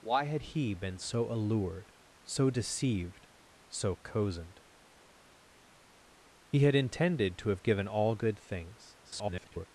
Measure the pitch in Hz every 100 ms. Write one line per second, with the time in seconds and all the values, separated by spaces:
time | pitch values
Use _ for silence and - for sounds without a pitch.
0 | 110 127 147 151 - 160 123 90 95 95
1 | - 117 117 113 104 110 92 92 - -
2 | - - - - 131 123 - - 135 101
3 | 87 - - - - - - - 101 87
4 | - 113 104 85 85 - - - - -
5 | - - - - - - - - - -
6 | - - - - - 143 143 139 131 -
7 | 175 156 98 90 104 98 - 101 98 107
8 | 107 110 113 104 - 92 85 - - -
9 | - - 104 90 - 107 98